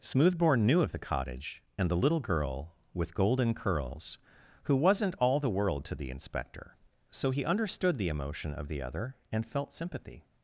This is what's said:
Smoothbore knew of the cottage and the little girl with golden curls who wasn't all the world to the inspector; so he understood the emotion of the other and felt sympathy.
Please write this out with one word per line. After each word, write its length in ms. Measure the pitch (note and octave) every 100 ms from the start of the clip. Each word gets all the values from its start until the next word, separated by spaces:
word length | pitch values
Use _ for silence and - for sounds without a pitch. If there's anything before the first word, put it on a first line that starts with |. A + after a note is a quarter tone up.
Smoothbore 540 | - B2+ E3 F3 E3+ B2+
knew 240 | G#2+ E3+
of 100 | A2
the 40 | -
cottage 640 | - C#2 C2 B1+ - - _ -
and 120 | F2+
the 60 |
little 240 | F2 C3 E3
girl 540 | A#2+ E2 C#2 C2 D#2+ _ _
with 220 | F2+ E2+
golden 400 | - G2 B2+ A#2
curls 640 | A2+ G#2 D#2+ B1+ C#2+ - - _ - - -
who 120 | -
wasn't 380 | C3+ E3 G3+ G3 -
all 220 | B2+ C#3+
the 100 | C#3
world 340 | F#2+ G2+ C#2+
to 100 | -
the 160 | C#2 C2
inspector; 680 | C2 - C2+ - G1+ - _ _ _ _
so 200 | - C3+
he 140 | C3+
understood 540 | C#3+ G3+ G#3+ - F#3 C#3
the 100 | F2+
emotion 460 | D2 C#2 D2 D#2
of 140 | C#2+ D2
the 120 | D2
other 360 | B1+ D#2 B2 - _
and 140 | A2
felt 300 | A2+ C#3 C#3+
sympathy. 500 | - E3+ - - B2 _ _